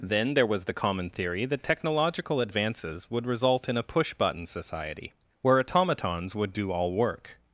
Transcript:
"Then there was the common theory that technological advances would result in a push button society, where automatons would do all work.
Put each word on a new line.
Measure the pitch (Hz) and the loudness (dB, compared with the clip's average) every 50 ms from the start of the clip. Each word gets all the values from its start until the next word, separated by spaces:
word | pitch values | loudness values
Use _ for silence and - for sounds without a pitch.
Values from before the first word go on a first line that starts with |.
| - | 0
"Then | 92 104 104 110 135 143 | 2 2 2 2 4 4
there | 143 123 | 4 4
was | 107 107 98 92 | 4 2 0 0
the | - 90 | -4 -4
common | - - 104 98 95 90 90 | 0 0 0 0 0 -4 -4
theory | - - 92 87 87 95 117 | -4 -4 -4 -2 -2 -2 -2
that | 131 143 131 | -2 -4 -4
technological | - - 160 - - 160 156 151 151 170 165 - - - 156 131 | -2 -2 -2 -2 0 -2 0 2 2 0 0 -4 -4 -2 0 0
advances | 120 104 98 104 104 110 117 - - 82 78 87 - _ | 0 0 0 0 0 0 -2 -4 -8 -8 -8 -10 -10 _
would | 113 120 117 | -4 -4 -2
result | 123 123 110 127 131 127 127 - - | -2 0 2 4 4 4 2 0 -2
in | 123 | -2
a | 120 113 | -2 -2
push | - - 165 156 - - | 0 0 0 0 0 0
button | - 104 92 73 82 85 | 0 0 0 2 -2 -10
society, | - - 85 82 - - 80 78 78 78 - - - _ _ _ _ _ _ - | -8 -8 -10 -8 -6 -8 -6 -6 -6 -8 -10 -12 -14 _ _ _ _ _ _ 4
where | 131 131 131 | 4 4 4
automatons | 131 - - 180 185 180 151 - - 92 87 85 87 92 - | 4 4 2 4 4 4 0 0 0 -2 -2 -2 -4 -4 -2
would | 104 104 98 92 | -2 -2 -2 0
do | 113 101 95 | -4 -2 -2
all | 90 87 90 90 90 | 0 0 0 0 2
work. | 101 120 107 78 - - - - _ _ _ | 2 0 0 0 -6 -14 -20 -20 _ _ _